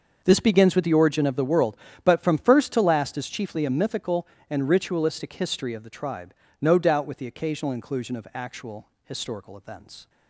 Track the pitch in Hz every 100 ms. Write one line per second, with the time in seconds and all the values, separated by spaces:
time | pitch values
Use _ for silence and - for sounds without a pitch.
0 | _ _ - 185 233 185 190 185 165 156
1 | 160 143 143 131 131 165 117 - - -
2 | - 170 - 156 - 285 - 233 190 156
3 | 143 - - - 202 165 147 131 214 196
4 | - 175 - _ _ 143 135 185 - 175
5 | 156 - - - 185 - 127 113 110 -
6 | 143 101 90 _ _ _ 147 180 165 147
7 | 143 131 123 - 160 151 147 123 - 135
8 | 120 120 104 131 123 - 120 107 _ _
9 | _ 127 - 104 - 101 - 98 - -
10 | - _